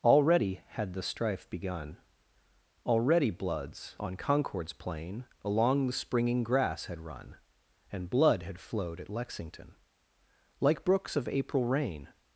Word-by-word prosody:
Already 130 - +6
had 105 -5 -4
the 95 0 -5
strife 100 +2 -2
begun; 85 -4 -6 0.9
Already 125 +4 +4
bloods, 85 - -6
on 95 -3 -4
Concord's 140 - 0
plain, 90 +8 -7 0.2
Along 120 +6 +3
the 125 - -2
springing 120 0 +1
grass 130 +4 +1
had 85 -2 -8
run, 80 -1 -12 0.5
And 90 -2 -6
blood 130 - +5
had 95 +1 -9
flowed 90 -7 -5
at - - -12
Lexington, 105 -7 -8 0.9
Like 145 0 +3
brooks 190 -3 +2
of 140 - 0
April 135 -2 0
rain. 120 - -1
115 Hz, 130 wpm, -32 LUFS, 90-135 Hz, 0.9 s, Already